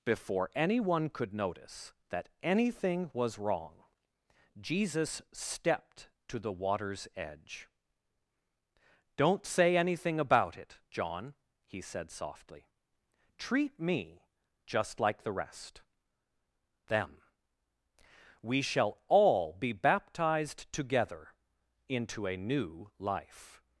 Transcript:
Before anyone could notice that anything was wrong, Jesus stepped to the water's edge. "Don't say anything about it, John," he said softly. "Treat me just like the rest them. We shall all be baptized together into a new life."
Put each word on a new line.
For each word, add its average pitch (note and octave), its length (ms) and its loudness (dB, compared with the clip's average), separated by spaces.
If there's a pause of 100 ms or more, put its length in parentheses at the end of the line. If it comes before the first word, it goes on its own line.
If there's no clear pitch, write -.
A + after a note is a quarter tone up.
Before F#2+ 520 0
anyone F3 540 2
could G#2+ 240 -6
notice G2 600 -6 (160)
that F2+ 200 -4 (120)
anything F#3 720 0
was A#2 240 -2
wrong, F2+ 460 -4 (760)
Jesus D#3 640 -2 (100)
stepped - 800 -4 (180)
to B2 120 -6
the G#2+ 120 -4
water's G2 640 -2
edge. D2+ 540 -12 (1500)
"Don't E3+ 300 4
say F3+ 320 4
anything E3+ 420 0
about A#2 380 4
it, - 220 -18 (100)
John," F#2+ 460 -6 (300)
he G2 160 -10
said E2+ 280 -8
softly. - 580 -12 (680)
"Treat C#4 420 -2
me B2 460 -2 (400)
just - 340 0
like G#2+ 220 4
the A2+ 100 -2
rest - 520 -8 (1040)
them. G#2 340 0 (1200)
We B2+ 200 0
shall A#2+ 360 2 (100)
all B2+ 460 6
be A#2 180 -2
baptized D#3 1000 0
together A2+ 640 -2 (520)
into A#2 400 -4
a F#2 80 -2
new G2 600 -4
life." - 640 -6 (200)